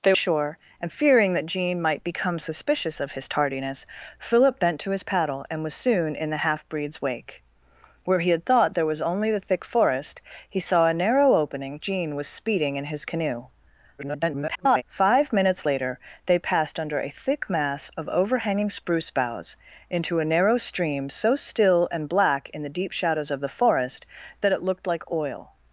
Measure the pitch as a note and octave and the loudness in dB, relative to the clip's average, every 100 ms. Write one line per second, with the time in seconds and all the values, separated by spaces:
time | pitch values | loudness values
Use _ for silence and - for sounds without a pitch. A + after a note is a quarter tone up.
0 | G3 F#3 - D#3 D3 E3 _ _ E3+ - | 4 4 2 0 0 -6 _ _ -10 2
1 | D4 B3+ G3 F3 D#3 F#3 F3+ F3+ E3 D3+ | 6 6 4 0 -2 -4 -2 0 0 -2
2 | F3 - F#3 E3+ - D3+ - D4 E3 - | -4 -4 -4 -2 -2 -2 -2 -2 -2 -4
3 | C#3 - - - C#3+ C3+ C3+ C#3 - - | -6 -6 -4 0 0 -2 -6 -8 -10 -16
4 | - - - A#3 C4+ C4 F3 D3+ G3 G3 | -18 -16 0 4 4 4 0 0 -4 -4
5 | - F#3+ D#3 C#3 - D#3 D#3 - B3+ G3+ | -2 0 0 -4 -6 -6 -4 0 2 2
6 | D#3 D3 D#3 D3+ D#3+ D#3 _ D#3 D3 - | 0 -2 -4 -2 -2 -2 _ -6 -6 -4
7 | C3+ A#2+ - - _ _ _ _ - _ | -4 -4 -10 -20 _ _ _ _ -20 _
8 | - F#3 F3 E3 - B3+ F#3 - D#3 D#3 | -2 0 2 0 4 4 4 2 0 0
9 | D3+ F#3+ A3 G#3 - F3+ - A#3+ F3+ C3 | -2 0 0 -2 -2 -4 0 2 2 2
10 | D3+ - - - - F#3+ - F3 E3 E3 | -4 -8 -14 -20 -6 -2 2 4 4 2
11 | F#3+ C4+ C#4 F#3 D3 C#3 C3+ D3 - F#3+ | 2 4 6 4 2 -4 -8 -8 -4 -2
12 | D#3+ C#3+ C#3+ - - G3+ C#3+ C#3 C#3+ D3+ | -2 -2 -2 -2 0 0 0 -2 -6 -6
13 | - E3 D#3 A#2+ - _ _ _ - - | -4 -2 -2 -4 -10 _ _ _ -20 -12
14 | C#3+ D3 E3 C#3 C#3+ - A3 A3+ - - | -8 -4 -2 -2 -6 -2 2 0 -2 0
15 | G3 B3+ D4 G#3 F#3+ F#3 D3+ C3+ B2+ B2 | 2 4 2 2 2 0 -2 -2 -4 -6
16 | - - - F3+ - F3 D#3 - D#3 D3 | -14 -12 0 0 2 0 0 -4 -4 -4
17 | C3+ - - D4 - E3+ C#3+ C#3 - - | -6 -6 -4 -4 -2 -2 -2 -2 -6 -6
18 | D3+ F3 G3+ B3 A3 G3+ G#3 - - E3 | -2 0 0 0 0 -2 -2 -4 -2 -2
19 | - - B2 A2 - - - - _ F3 | 0 -2 -2 -2 -6 -8 -16 -20 _ -4
20 | E3 E3+ D#3 D#3+ G3 A#3+ - - E3 C#3 | 0 0 2 2 2 2 0 0 -2 -2
21 | C#3 - A3 C#4 - - G3+ F3 F3+ E3 | -2 0 2 2 0 4 4 4 2 -2
22 | D3+ F#3 F3+ C#3 - D#3 D3 E3+ F#3+ - | -2 2 2 2 -4 -8 -6 -4 -6 -2
23 | E3+ D#3 C#3+ C#3 C#3 - A#3+ D3+ B2+ - | 0 0 -2 -4 -4 2 2 2 0 -6
24 | - - - - G3+ F#3+ F#3 F3+ F#3 E3+ | -10 -20 -20 -2 0 0 -2 -4 -4 -4
25 | - D#3+ D3 G#2 - _ _ | -2 -4 -4 -6 -14 _ _